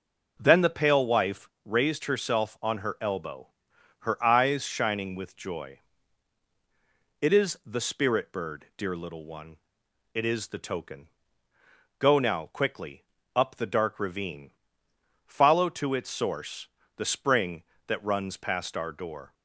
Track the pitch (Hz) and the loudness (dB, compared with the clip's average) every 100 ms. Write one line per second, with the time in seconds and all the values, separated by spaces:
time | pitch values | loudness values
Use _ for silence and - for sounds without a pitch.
0 | _ _ _ _ 127 175 170 - 151 143 | _ _ _ _ 6 8 6 2 4 4
1 | 123 117 98 98 - _ - 110 147 151 | 4 2 2 -4 -14 _ -2 0 0 -2
2 | - 131 - 117 107 - 110 110 101 - | -4 -4 0 0 -2 -4 -4 -4 -6 -4
3 | 110 95 80 67 - _ _ _ _ _ | -2 -2 -6 -12 -16 _ _ _ _ _
4 | 113 107 120 120 131 143 - - 113 104 | -4 0 4 4 4 -2 -6 -2 -2 -2
5 | 95 92 92 - 98 82 67 69 _ _ | -4 -8 -10 -10 -8 -8 -10 -16 _ _
6 | _ _ _ _ _ _ _ _ _ _ | _ _ _ _ _ _ _ _ _ _
7 | _ _ 151 202 196 - 127 117 - - | _ _ 4 4 2 -6 -8 -6 -6 0
8 | 139 110 - 95 82 76 - - 98 87 | 0 0 -2 -8 -8 -10 -18 -8 -6 -6
9 | 85 82 78 78 80 80 _ _ _ _ | -8 -12 -14 -14 -16 -20 _ _ _ _
10 | _ 113 113 117 - 92 - 92 80 71 | _ -4 -2 -2 -6 -12 -6 -8 -8 -18
11 | 71 _ _ _ _ _ _ _ _ _ | -18 _ _ _ _ _ _ _ _ _
12 | 139 147 120 87 78 - 139 - 85 67 | 4 4 2 -2 -6 -4 -4 -2 -12 -12
13 | _ _ _ 123 135 - 110 113 107 - | _ _ _ 0 0 -2 -2 0 0 -2
14 | 98 90 95 71 69 _ _ _ _ _ | -6 -4 -8 -10 -18 _ _ _ _ _
15 | _ _ _ - 143 165 180 - 143 131 | _ _ _ 4 6 6 2 -2 -4 -4
16 | - - 107 76 76 - - _ _ - | -6 -4 -2 -2 -8 -14 -18 _ _ -8
17 | 107 - 139 127 90 82 _ _ - 107 | -4 -2 2 2 2 -8 _ _ -6 -4
18 | 101 101 95 - - 90 - 90 82 76 | 0 -2 -2 -8 -4 -4 -4 -6 -8 -8
19 | 90 73 67 _ | -10 -10 -14 _